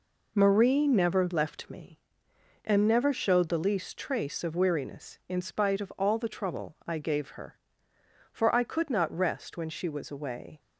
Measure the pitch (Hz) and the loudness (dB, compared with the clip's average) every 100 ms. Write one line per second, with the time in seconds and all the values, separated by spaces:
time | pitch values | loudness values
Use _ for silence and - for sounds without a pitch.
0 | _ _ _ 208 202 196 247 277 294 226 | _ _ _ 2 4 6 4 4 4 4
1 | 175 185 180 165 156 - - 131 - - | 4 2 0 0 -2 -6 -14 -14 -16 -20
2 | _ _ _ _ _ _ - 202 208 233 | _ _ _ _ _ _ 0 4 6 4
3 | 277 - - 180 170 165 190 196 - - | 2 0 2 4 4 0 0 0 -4 -14
4 | - 262 143 - 170 165 185 165 123 - | -6 -4 -4 -4 -4 0 2 2 -2 -10
5 | - - - 180 185 - 202 196 196 - | -16 -20 -4 -4 -4 -2 0 0 -4 -2
6 | 196 220 226 - 190 127 92 - - 160 | 0 2 -2 -4 -4 -4 -8 -10 -6 -4
7 | 151 147 - - 71 _ _ _ _ _ | 0 -2 -2 -10 -12 _ _ _ _ _
8 | _ _ _ - 226 240 240 311 330 220 | _ _ _ 0 2 2 0 -2 0 0
9 | 170 165 180 117 - - 160 - 170 143 | 0 0 -2 -2 -8 -8 -8 -4 -6 -6
10 | 139 143 143 120 - 151 _ | -8 -8 -6 -8 -10 -18 _